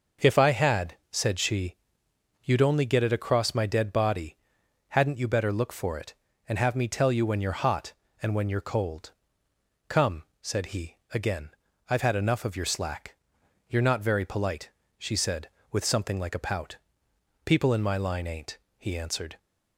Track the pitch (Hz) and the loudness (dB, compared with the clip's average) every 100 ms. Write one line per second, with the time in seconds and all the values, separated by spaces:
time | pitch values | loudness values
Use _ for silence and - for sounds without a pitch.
0 | _ _ 139 143 139 117 147 104 87 - | _ _ 4 6 4 4 2 2 -2 -10
1 | _ - 113 95 - 101 90 _ _ _ | _ -2 -2 0 -2 -2 -4 _ _ _
2 | _ _ _ _ - 127 139 147 131 127 | _ _ _ _ 0 4 4 2 2 2
3 | 117 117 - 123 110 117 107 113 107 113 | 4 0 2 2 2 0 2 2 2 2
4 | 110 98 80 _ _ _ _ _ _ 139 | 2 0 -6 _ _ _ _ _ _ 2
5 | 139 123 120 117 107 101 123 - 95 76 | 2 0 0 2 2 0 -2 -4 -4 -4
6 | - - _ _ - 110 123 123 120 - | -10 -20 _ _ -6 0 0 0 -4 2
7 | 135 117 113 104 98 90 135 95 - _ | 2 4 2 0 0 0 0 0 -6 _
8 | _ _ 110 107 101 98 - 113 92 78 | _ _ -2 0 0 -2 -2 -2 -2 -6
9 | - _ _ _ _ _ _ _ _ 160 | -16 _ _ _ _ _ _ _ _ 2
10 | 127 82 - _ - 107 92 98 82 _ | 2 -2 -12 _ -6 -6 -4 -8 -10 _
11 | _ 117 104 87 76 _ _ _ - 123 | _ -4 -2 -4 -8 _ _ _ -4 0
12 | 127 104 104 120 110 95 85 - 85 73 | 2 0 0 -2 -4 -4 -4 -4 -4 -6
13 | - _ _ _ _ _ _ 120 127 120 | -14 _ _ _ _ _ _ 2 2 2
14 | 107 104 95 104 101 78 - _ _ _ | 2 0 0 -2 -2 -4 -12 _ _ _
15 | - 101 - 82 - _ _ 107 - 117 | -4 -2 -2 -4 -8 _ _ -4 0 0
16 | - 98 87 90 - 92 80 - _ _ | 0 -4 -4 -6 -4 -6 -6 -18 _ _
17 | _ _ _ _ - 160 135 113 104 98 | _ _ _ _ 0 2 4 2 0 0
18 | 95 90 87 80 - - _ _ - 85 | 0 -2 -4 -8 -12 -18 _ _ -6 -6
19 | 80 - 82 - _ _ _ | -6 -6 -8 -14 _ _ _